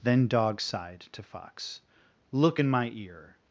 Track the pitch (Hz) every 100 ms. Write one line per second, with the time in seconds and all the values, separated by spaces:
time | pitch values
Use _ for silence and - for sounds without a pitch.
0 | 123 123 120 120 110 107 - 104 87 87
1 | - - - 87 87 - - - _ _
2 | _ _ _ 135 160 156 139 123 117 113
3 | 95 85 76 _ _